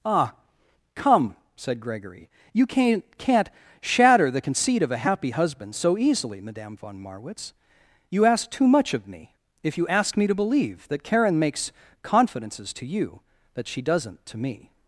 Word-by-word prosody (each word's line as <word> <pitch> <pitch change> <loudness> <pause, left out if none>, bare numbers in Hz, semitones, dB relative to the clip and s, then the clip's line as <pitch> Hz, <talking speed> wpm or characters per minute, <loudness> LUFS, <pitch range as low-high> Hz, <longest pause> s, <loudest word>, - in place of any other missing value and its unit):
"Ah, - - +1 0.6
come," - - +3 0.2
said 125 -3 -6
Gregory. 105 -5 -11 0.3
"You 250 +4 +4
can't 235 -5 +1
can't 235 -6 +2 0.3
shatter 245 - +6
the 135 +1 -3
conceit 180 - 0
of 125 - 0
a 125 +2 -5
happy 170 -9 0
husband 130 -9 -4
so 175 +3 +1
easily, 215 - 0
Madame 105 0 -13
von 100 -2 -16
Marwitz. 100 - -13 0.6
You 205 +4 +3
ask 230 0 +3
too 265 -2 +2
much 275 - +4
of 105 -6 -6
me 90 -4 -19 0.3
if 155 0 -3
you 170 0 -1
ask 200 +3 +1
me 205 0 +2
to 200 - +2
believe 230 +8 -1
that 145 0 -6
Karen 215 -6 +2
makes 155 -2 -1 0.3
confidences 125 - 0
to - - -11
you - - -6 0.3
that - - -8
she - - -6
doesn't 145 - -3
to - - -14
me. 130 +2 -8
155 Hz, 170 wpm, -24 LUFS, -, 0.6 s, shatter